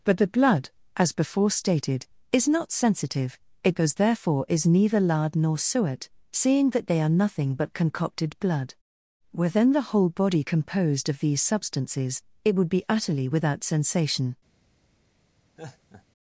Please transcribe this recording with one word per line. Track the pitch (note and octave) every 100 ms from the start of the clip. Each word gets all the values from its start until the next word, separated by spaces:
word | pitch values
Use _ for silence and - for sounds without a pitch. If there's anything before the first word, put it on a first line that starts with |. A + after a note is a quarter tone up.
But | - F#3
the | G3
blood, | A#3+ C4+ D#3+ - _ - -
as | F3+
before | - D#3 - G3+
stated, | - - D#3+ - C3 - - _
is | B3+ C#4
not | D#4+ D#4
sensitive; | - A#3 F#3+ - C#3 B2+ - - -
it | F#3+
goes | F3 D#3+
therefore | - G#3 A#3 - C#3 -
is | E3+
neither | E3+ F3 G#3 G#3+
lard | F#3 D#3 D#3
nor | D#3+ D#3+ D#3
suet, | - B3+ F3 C3 - - _
seeing | - C4 C#4 C#4
that | A#3 -
they | E3
are | D#3
nothing | E3+ G#3 - C#3
but | C3 D3+
concocted | - E3 - E3+ - D#3+ -
blood. | F#3+ D3+ C3 - _ _ _ _ _
Were | E3 E3+
then | G#3 B3
the | C#4+
whole | A#3 G#3 F3+
body | E3+ G3 F3
composed | - D#3+ - G3 E3 C#3 -
of | C#3+
these | D3+ C#3+
substances, | - - - C#3+ B2+ C#3 B2+ B2+ _ _
it | G#3+
would | F#3+ E3+
be | F#3 -
utterly | A3 - C#3+ B2+
without | D#3 D#3 C#3+
sensation. | - D#3 D3 F3+ D3 - B2+ B2 _ _ _ _ _ _ _ _ _ _ _ - D#3 _ _ F#2+ _ _